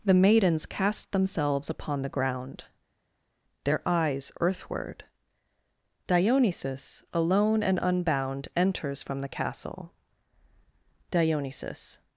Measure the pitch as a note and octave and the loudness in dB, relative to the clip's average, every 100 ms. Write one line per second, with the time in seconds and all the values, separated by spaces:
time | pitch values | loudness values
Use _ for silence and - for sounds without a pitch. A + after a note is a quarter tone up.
0 | G3+ F#3 F#3+ A3 F#3+ D#3+ - - G3 G#3 | 6 6 8 6 4 2 -4 0 0 0
1 | - F#3+ F#3+ - D3 C#3 D3 - - C#3+ | -4 0 0 0 0 0 -2 -6 -4 -4
2 | C3+ - C3 B2+ C3 C3 - _ _ _ | -2 -2 -2 -2 -8 -12 -18 _ _ _
3 | _ _ _ _ _ _ - D3 E3 F3 | _ _ _ _ _ _ -4 -2 0 0
4 | D#3+ C#3 - - F3 F#3+ - - G#1+ - | 0 -2 -6 -2 -2 -2 -6 -6 -6 -12
5 | - _ _ _ _ _ _ _ _ _ | -18 _ _ _ _ _ _ _ _ _
6 | - F3 G3 C4+ A#3 - C#3 C3+ - - | 0 2 4 4 2 0 -4 -6 -8 -12
7 | _ E3+ E3 F#3+ G#3+ A3 G3+ F#3 F#3 F3+ | _ -2 2 2 2 2 0 0 2 0
8 | E3 C#3 C3+ C#3 - - F#3 F#3 C#3+ C#3 | 0 0 -2 -6 -4 0 0 0 -4 -6
9 | - C#3 C3+ - C3+ - - - E3+ _ | -6 -6 -6 -4 -4 -4 -8 -10 -14 _
10 | _ _ _ _ _ _ _ _ _ _ | _ _ _ _ _ _ _ _ _ _
11 | _ F3 D#3+ D3+ C#3 - - - - - | _ 0 2 0 -2 -6 -8 -8 -8 -12
12 | _ | _